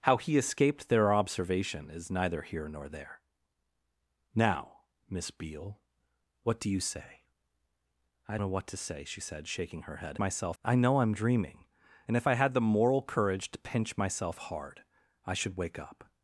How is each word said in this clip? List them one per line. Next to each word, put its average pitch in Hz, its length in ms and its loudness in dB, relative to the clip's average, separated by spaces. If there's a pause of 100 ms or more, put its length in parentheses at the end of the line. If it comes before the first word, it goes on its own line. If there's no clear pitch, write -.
How 131 160 6
he 147 200 0
escaped 143 520 2
their 110 240 6
observation 92 760 0
is 85 180 -10
neither 90 320 0
here 78 260 -8
nor 76 220 -10
there. 71 320 -14 (1120)
Now, 107 520 0 (220)
Miss 90 220 -6
Beale, 80 500 -10 (640)
what 113 180 -2
do 104 120 -2
you 95 80 0
say?" - 460 -8 (1000)
"I 110 140 -4
know 95 120 0
what 95 160 -2
to 95 80 -10
say," 73 280 -8
she - 160 -12
said, 78 260 -10
shaking 82 360 -6
her 76 140 -10
head 76 220 -10
myself. 92 460 -2
"I 120 100 4
know 123 260 6
I'm 110 140 4
dreaming, 107 540 0 (400)
and 113 80 0
if 120 100 0
I 131 100 4
had 131 180 2
the 127 80 4
moral 113 400 4
courage 98 500 0
to - 140 -16
pinch - 320 -2
myself 92 400 -2
hard, - 460 -10 (420)
I 92 80 -2
should 90 240 -4
wake 87 200 -4
up. - 320 -16 (140)